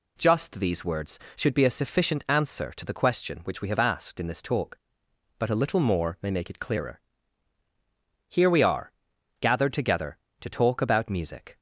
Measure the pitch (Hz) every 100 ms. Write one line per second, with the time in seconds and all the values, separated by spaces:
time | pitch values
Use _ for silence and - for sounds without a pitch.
0 | _ _ 165 165 - 98 92 85 87 78
1 | 76 - - - 147 135 131 - 135 -
2 | 170 151 - 147 147 - 65 - - -
3 | 127 120 - - 85 - 98 104 117 90
4 | - - 85 82 - 117 85 - _ _
5 | _ _ _ _ 107 107 139 190 131 90
6 | 82 85 101 92 85 - - 104 65 -
7 | _ _ _ _ _ _ _ _ _ _
8 | _ _ _ - 180 170 101 67 - _
9 | _ _ _ _ 117 123 139 - 120 85
10 | 76 - _ _ - - 120 123 120 110
11 | 110 92 80 67 - -